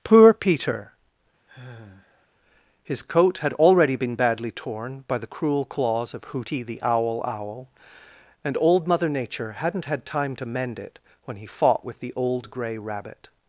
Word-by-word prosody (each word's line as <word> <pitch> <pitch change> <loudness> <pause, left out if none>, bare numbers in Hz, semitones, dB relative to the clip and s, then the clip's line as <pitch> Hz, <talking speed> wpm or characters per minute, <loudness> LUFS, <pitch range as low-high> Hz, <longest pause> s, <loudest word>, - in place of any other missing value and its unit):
Poor 225 0 +11
Peter! 180 -8 -1 1.9
His - - -5
coat 180 +2 +3
had 145 -1 -1
already 160 -3 +6
been 125 -2 -3
badly 115 -1 0
torn 125 +7 -9
by 125 -2 -2
the 115 0 -12
cruel 145 -3 -2
claws 115 -2 -2
of - - -12
Hooty 130 0 -6
the 115 -1 -10
Owl 115 -1 0
Owl, 105 +5 -8 0.7
and - - -3
Old 170 +1 +4
Mother 170 -2 +2
Nature 120 -5 -5
hadn't 170 - -4
had 145 -3 -5
time 145 -3 -3
to 130 - -8
mend 120 -1 -5
it - - -14 0.3
when - - -10
he 105 +1 -15
fought - - +2
with - - -12
the 125 - -9
old 125 -3 -3
gray 115 -3 -6
Rabbit. 105 -1 -10
125 Hz, 160 wpm, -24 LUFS, 115-150 Hz, 1.9 s, Poor